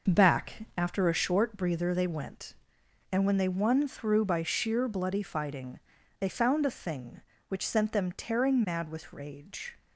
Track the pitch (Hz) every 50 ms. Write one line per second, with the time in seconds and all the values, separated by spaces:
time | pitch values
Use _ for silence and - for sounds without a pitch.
0 | _ - 170 196 196 175 123 107 - - - - - - - - 175 175 - -
1 | 185 170 165 - - - 180 196 226 240 - - 185 175 170 156 175 175 180 180
2 | 185 180 160 151 139 135 - _ - - - - _ _ _ _ _ _ _ _
3 | _ _ - 190 196 196 202 190 190 185 180 185 202 226 254 277 294 269 - -
4 | - 214 214 220 220 185 175 165 165 - - - - 226 220 240 254 247 202 190
5 | 180 185 185 202 202 - - 160 151 147 143 135 127 127 127 139 _ _ _ _
6 | _ _ _ _ 196 196 - - 233 247 285 311 285 269 - - - 180 151 131
7 | 123 - 165 - - _ _ _ _ _ 190 190 - - - 220 214 214 - 208
8 | 185 180 - - - - 226 233 254 277 269 254 220 190 170 170 165 156 156 160
9 | - - - - 143 147 143 143 143 - - - - - - - _ _ _